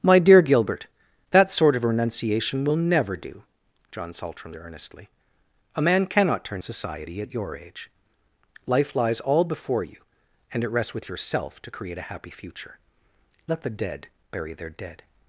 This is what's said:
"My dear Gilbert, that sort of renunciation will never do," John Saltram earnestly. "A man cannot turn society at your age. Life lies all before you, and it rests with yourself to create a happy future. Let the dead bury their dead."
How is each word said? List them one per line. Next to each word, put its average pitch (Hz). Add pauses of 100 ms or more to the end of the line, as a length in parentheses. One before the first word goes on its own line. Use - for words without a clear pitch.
"My 185
dear 185
Gilbert, 120 (420)
that 190
sort 147
of 117
renunciation 117
will 143
never 165
do," 78 (480)
John 85
Saltram -
earnestly. 82 (640)
"A 160
man 185
cannot 180
turn 95
society 85
at 123
your 98
age. 85 (720)
Life 131
lies 117
all 151
before 139
you, - (500)
and 120
it 117
rests 113
with 110
yourself 90
to -
create 87
a 82
happy 87
future. - (680)
Let 160
the 139
dead 95 (240)
bury 80
their 80
dead." 85 (260)